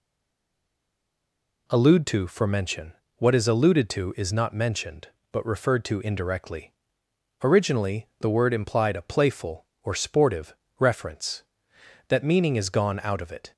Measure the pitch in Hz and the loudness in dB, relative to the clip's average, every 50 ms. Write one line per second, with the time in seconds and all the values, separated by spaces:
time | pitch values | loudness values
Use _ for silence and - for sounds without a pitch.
0 | _ _ _ _ _ _ _ _ _ _ _ _ _ _ _ _ _ _ _ _ | _ _ _ _ _ _ _ _ _ _ _ _ _ _ _ _ _ _ _ _
1 | _ _ _ _ _ _ _ _ _ _ _ _ _ _ - 120 120 147 175 185 | _ _ _ _ _ _ _ _ _ _ _ _ _ _ 2 4 6 8 6 6
2 | 147 - - 104 92 90 - - 113 101 101 101 95 - - - 80 80 - _ | 4 0 -2 -2 -2 -4 -2 -2 0 0 0 -2 -2 -4 -8 -10 -10 -16 -20 _
3 | _ _ _ _ 117 123 127 123 107 117 113 113 139 175 185 156 120 - - 101 | _ _ _ _ 2 4 4 4 2 2 2 4 4 4 4 4 2 0 -4 -6
4 | 92 92 - - 101 90 107 113 117 - - 107 113 120 104 - - 85 80 78 | -6 -6 -6 -6 -4 -2 -2 -2 -2 -2 -2 -2 -2 -2 -2 -4 -8 -10 -14 -16
5 | - - _ _ _ _ - 113 - 113 107 - - 139 131 120 - - 113 98 | -20 -20 _ _ _ _ -6 -4 -2 -2 -6 -2 0 0 0 0 0 -4 -6 -4
6 | 92 107 101 92 90 90 92 90 - - 90 80 - _ _ _ _ _ _ _ | -2 -4 -4 -2 -2 -4 -4 -6 -6 -10 -12 -12 -12 _ _ _ _ _ _ _
7 | _ _ _ _ _ _ _ _ - 131 170 208 180 - 143 113 101 98 101 110 | _ _ _ _ _ _ _ _ 2 4 4 4 4 2 0 0 0 -2 -4 -6
8 | - _ _ _ - 110 107 113 120 123 120 110 101 - - 117 107 107 98 90 | -8 _ _ _ -2 0 2 2 2 2 0 -2 -4 -2 0 0 0 0 -2 -4
9 | - - - 151 147 139 - - - 85 80 - _ _ _ _ _ 104 95 - | -10 -4 0 2 2 2 0 -4 -10 -10 -10 -12 _ _ _ _ _ -6 -6 -6
10 | - - - 147 151 131 98 80 76 - - _ _ _ _ _ 131 127 110 - | -6 -2 2 2 2 2 2 -4 -10 -12 -20 _ _ _ _ _ 2 2 2 0
11 | - 87 73 _ - - - - _ _ _ _ _ _ _ - - - - _ | -8 -14 -12 _ -10 -10 -10 -10 _ _ _ _ _ _ _ -20 -20 -20 -20 _
12 | _ _ 131 127 135 147 170 190 175 156 135 113 95 95 - 113 104 104 98 98 | _ _ -2 0 2 2 2 2 2 2 0 0 -2 0 0 0 0 0 -2 -4
13 | - 104 101 87 87 82 87 - - - _ | -4 -4 -4 -4 -6 -10 -12 -16 -16 -20 _